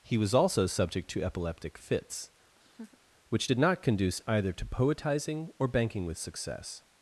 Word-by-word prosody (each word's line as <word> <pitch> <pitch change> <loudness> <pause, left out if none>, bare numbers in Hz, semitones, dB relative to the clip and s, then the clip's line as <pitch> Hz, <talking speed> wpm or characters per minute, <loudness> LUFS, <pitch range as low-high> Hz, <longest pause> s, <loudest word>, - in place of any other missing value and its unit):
He 120 - 0
was 105 0 +1
also 130 - +6
subject 90 - -1
to - - -3
epileptic 85 -3 -5
fits, - - -4 1.0
which 110 -3 0
did 130 - +2
not 170 +6 +5
conduce 100 -7 +1
either 105 -4 +2
to 110 - -9
poetizing 150 +5 0
or 135 - +2
banking 115 -6 0
with 80 -2 -6
success. - - -7
115 Hz, 155 wpm, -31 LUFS, 95-140 Hz, 1.0 s, also